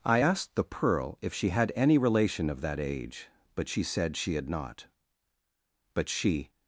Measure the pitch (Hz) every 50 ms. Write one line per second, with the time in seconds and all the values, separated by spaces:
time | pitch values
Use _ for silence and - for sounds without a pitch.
0 | _ 120 117 120 131 160 190 185 - - _ - 92 _ - - - 123 92 71
1 | 64 69 - _ - 95 - - - 95 87 117 117 104 - 113 131 147 156 143
2 | 123 123 110 110 107 101 - - 82 76 71 65 80 78 73 73 73 69 71 67
3 | 60 60 62 - - - _ _ _ _ _ - 80 - - - 87 - - -
4 | 87 82 76 - - 95 80 73 69 67 85 80 69 60 - - - _ _ _
5 | _ _ _ _ _ _ _ _ _ _ _ _ _ _ _ _ _ _ _ -
6 | 78 - - - - 104 82 71 69 - _ _ _